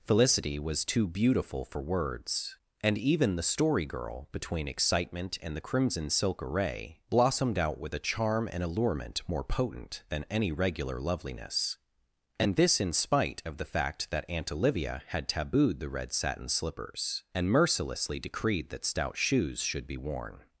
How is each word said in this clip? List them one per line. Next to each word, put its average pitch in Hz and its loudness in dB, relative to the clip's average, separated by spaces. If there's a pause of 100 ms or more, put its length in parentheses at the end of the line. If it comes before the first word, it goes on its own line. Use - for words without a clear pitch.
Felicity 107 4
was 76 -2
too 113 2
beautiful 95 2
for 73 -6
words; 71 -2 (240)
and 104 2
even 127 4
the 85 0
Story 143 2
Girl, 60 -6
between 78 -2
excitement 87 -2
and 80 -4
the 76 -6
crimson 117 2
silk - 0
array, 67 -4 (100)
blossomed 120 4
out 76 0
with 78 -6
a 73 -4
charm 110 0
and 87 -2
allurement 85 0
more 73 0
potent - -2
than 76 -2
any 107 0
regular 73 0
loveliness 67 -4 (640)
and 104 4
this 170 6
in 90 2
spite 87 0
of 78 -6
the 78 -4
fact 73 -2
that 78 -2
Aunt 82 -4
Olivia 76 0
had 73 -4
tabooed 78 2
the 71 -4
red 64 -4
satin - -2
slippers - -4 (120)
and 90 2
mercilessly 80 0
decreed 90 -2
that - -8
stout - -2
shoes 80 0
should 67 -4
be 69 -6
worn. 62 -6 (200)